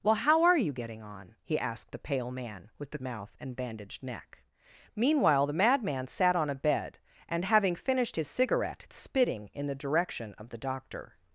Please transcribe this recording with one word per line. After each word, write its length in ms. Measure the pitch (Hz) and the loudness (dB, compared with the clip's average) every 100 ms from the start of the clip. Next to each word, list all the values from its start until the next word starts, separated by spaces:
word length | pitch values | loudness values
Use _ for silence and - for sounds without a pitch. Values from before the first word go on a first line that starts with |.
"Well, 120 | 208 | 2
how 260 | 214 247 320 | 2 4 6
are 140 | 339 349 | 6 4
you 160 | 175 | 2
getting 300 | 123 117 110 | -2 -6 -8
on?" 320 | 107 101 95 - | -10 -12 -14 -20
he 160 | _ 156 | _ 0
asked 320 | 120 113 - | 0 -2 -6
the 80 | - | -8
pale 320 | - 135 123 | -2 -2 -2
man 400 | 127 120 98 95 _ | -6 -8 -10 -14 _
with 100 | 143 | -10
the 80 | 143 | -6
mouth 340 | 127 113 101 _ | -6 -6 -10 _
and 160 | 131 123 | -10 -6
bandaged 480 | 123 110 104 - | -6 -6 -10 -10
neck. 400 | 131 104 - - _ _ _ - - | -8 -8 -12 -20 _ _ _ -20 -12
Meanwhile 540 | - 254 311 185 143 143 | 0 2 4 6 4 2
the 60 | |
madman 520 | 156 214 262 208 135 127 | 2 2 2 0 -2 -4
sat 300 | - 180 180 | 2 2 4
on 140 | 147 | 0
a 40 | |
bed, 460 | 139 151 127 87 - _ _ - | 0 2 2 -2 -12 _ _ -6
and 160 | 170 | -4
having 300 | 185 214 196 | 2 4 4
finished 440 | 175 - 262 240 - | 0 0 0 0 -2
his 120 | 151 | -2
cigarette, 600 | - 254 147 95 - - | 0 2 2 0 -6 -6
spitting 560 | - - 269 233 113 104 | -4 -2 2 2 0 -8
in 140 | - 143 | -6 -4
the 80 | |
direction 600 | 135 143 156 175 - 107 | -4 0 0 0 -6 -8
of 160 | - 110 | -10 -12
the 80 | 113 | -6
doctor. 560 | 135 131 _ 87 - _ _ | -4 -6 _ -10 -10 _ _